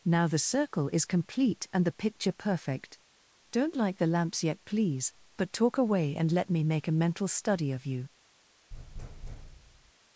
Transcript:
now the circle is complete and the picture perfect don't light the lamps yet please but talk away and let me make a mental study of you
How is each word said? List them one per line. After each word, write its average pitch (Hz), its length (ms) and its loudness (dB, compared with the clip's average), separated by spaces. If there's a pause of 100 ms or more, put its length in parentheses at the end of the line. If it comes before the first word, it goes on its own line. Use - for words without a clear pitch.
now 170 220 4
the 156 100 0
circle 240 560 0
is 165 120 2
complete 190 680 0
and 180 100 2
the 170 80 2
picture - 400 -2
perfect - 680 -4 (520)
don't 294 240 0
light 208 220 0
the 170 100 2
lamps 170 360 0
yet 160 220 -2
please 170 480 0 (240)
but - 180 -2
talk 240 240 2
away 190 380 2
and 165 160 2
let 175 180 0
me 165 140 2
make 156 240 0
a 160 40 2
mental 170 360 2
study 170 440 0
of 131 140 -6
you 131 240 -6 (2000)